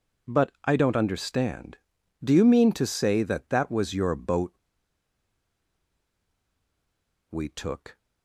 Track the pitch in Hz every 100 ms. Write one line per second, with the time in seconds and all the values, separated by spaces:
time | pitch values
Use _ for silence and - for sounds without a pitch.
0 | _ _ - 127 135 _ - 143 139 120
1 | 107 95 - 127 123 60 62 - _ _
2 | _ _ 123 151 233 240 233 - 131 -
3 | 110 107 104 95 _ 127 143 110 98 95
4 | 92 73 62 87 90 _ _ _ _ _
5 | _ _ _ _ _ _ _ _ _ _
6 | _ _ _ _ _ _ _ _ _ _
7 | _ _ _ 82 76 - - 69 - _
8 | _ _